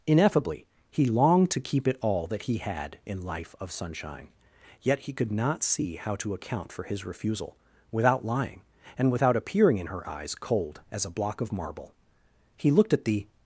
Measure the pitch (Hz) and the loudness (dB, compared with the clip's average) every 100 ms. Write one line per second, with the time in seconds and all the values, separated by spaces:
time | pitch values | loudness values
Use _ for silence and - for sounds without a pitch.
0 | - 156 196 160 117 76 _ _ _ - | 6 6 6 4 0 -8 _ _ _ 0
1 | 127 113 147 180 180 - - 139 131 - | 2 6 6 6 6 2 0 0 0 0
2 | 110 95 82 107 - 110 110 82 73 - | 0 0 -2 -6 -4 -4 -4 -6 -8 -12
3 | - 98 90 82 82 - 92 - 87 78 | -10 -8 -6 -8 -10 -12 -12 -8 -8 -8
4 | 78 65 65 _ _ _ - _ 123 139 | -10 -12 -16 _ _ _ -20 _ -2 -2
5 | - 135 113 104 127 165 - - 90 82 | -4 -4 -2 0 -2 -2 -2 -2 -4 -6
6 | 107 101 107 92 - - 85 - - 101 | -6 -6 -4 -6 -6 -8 -8 -12 -8 -8
7 | 92 - 107 107 - _ _ _ _ 110 | -8 -6 -4 -4 -8 _ _ _ _ 2
8 | 123 131 110 123 120 - _ _ - - | 2 2 -2 -4 -4 -10 _ _ -16 0
9 | 131 123 131 117 - 196 202 107 82 92 | 0 4 4 2 -2 4 4 4 -4 -8
10 | 80 76 76 - - 113 80 76 _ 104 | -8 -10 -10 -10 -2 0 0 -10 _ -8
11 | 95 87 104 - 113 98 78 78 71 _ | -6 -4 -4 -4 -6 -4 -6 -10 -16 _
12 | _ _ _ _ _ _ 147 151 214 131 | _ _ _ _ _ _ 4 6 4 2
13 | - 107 - _ | 2 -2 -4 _